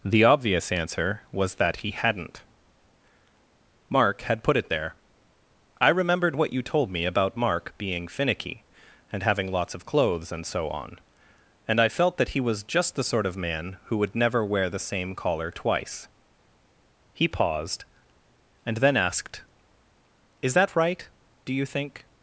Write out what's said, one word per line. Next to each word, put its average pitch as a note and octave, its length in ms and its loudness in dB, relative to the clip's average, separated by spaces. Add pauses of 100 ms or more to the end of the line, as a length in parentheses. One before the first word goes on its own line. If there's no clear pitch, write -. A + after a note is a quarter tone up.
The G#2+ 200 6
obvious A#2 480 4
answer F2 500 -2 (100)
was F#2+ 240 -2
that F2 220 0
he G#2 140 -6
hadn't. G#2 500 -4 (1500)
Mark A2+ 340 2
had A2+ 220 -2
put C#3+ 140 2
it - 140 -2
there. D#2 260 -4 (840)
I B2 80 8
remembered F3 480 2
what D3 160 0
you B2+ 100 -2
told C#3 260 0
me E2+ 160 -2
about F#2+ 320 2
Mark G#2 420 0
being F2 280 -6
finicky, - 580 -4 (460)
and G2 140 -6
having G2+ 260 0
lots F2+ 240 -2
of F#2 100 -12
clothes G2 460 0
and E2 160 -8
so E2 220 -4
on, D2 300 -8 (680)
and A2+ 140 2
I A2+ 80 4
felt F3 280 2
that B2 120 0
he C3+ 120 -2
was A2 220 0
just - 320 -2
the C3+ 80 -2
sort G#2+ 240 0
of F2+ 100 -2
man E2+ 400 -4 (100)
who A2+ 100 0
would G2+ 180 0
never A#2 300 2
wear G2 240 0
the F#2+ 100 -4
same F#2 360 -4
collar E2 360 -2
twice." - 580 -4 (1040)
He E3 140 0
paused, E2 580 -2 (800)
and A2+ 120 -2
then C3+ 200 4
asked, - 460 -2 (1000)
"Is C3 120 -2
that F#3 220 4
right, E3+ 320 0 (360)
do C3 80 -6
you C3+ 120 0
think?" C#3+ 400 -8 (180)